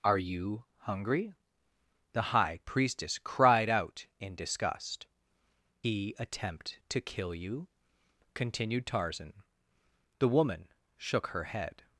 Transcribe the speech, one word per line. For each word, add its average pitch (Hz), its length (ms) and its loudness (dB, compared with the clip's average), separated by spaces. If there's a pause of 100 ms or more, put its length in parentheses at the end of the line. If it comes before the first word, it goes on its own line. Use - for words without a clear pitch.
Are 104 140 6
you 92 460 -4 (140)
hungry?" 123 580 -2 (760)
The - 200 0
High 85 320 2
Priestess - 540 -2
cried 117 500 6
out 107 380 0 (120)
in 98 140 -8
disgust. - 720 -4 (760)
"He 104 380 0
attempt - 580 -8 (120)
to 135 120 -2
kill 90 320 -6
you?" 101 340 -6 (680)
continued 120 500 -2
Tarzan. 82 560 -4 (760)
The 131 80 6
woman 117 400 2 (300)
shook - 300 -2
her 85 180 -4
head. - 360 -6 (180)